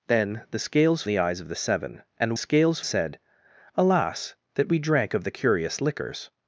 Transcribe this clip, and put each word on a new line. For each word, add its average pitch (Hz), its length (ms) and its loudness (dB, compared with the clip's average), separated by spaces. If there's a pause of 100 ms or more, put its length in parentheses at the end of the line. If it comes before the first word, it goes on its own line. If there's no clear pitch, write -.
Then 110 340 2 (100)
the 110 80 -6
scales 160 440 2
the 104 140 0
eyes 90 220 0
of 80 80 -12
the 85 80 -6
Seven, 82 460 -4 (180)
and 113 180 0
scales 160 460 2
said, 80 360 -2 (580)
Alas, 180 580 2 (200)
that - 140 0
we 165 100 2
drank 147 360 0
of 90 100 -2
the 95 60 -4
curious 90 500 0
liquors. - 500 -6 (180)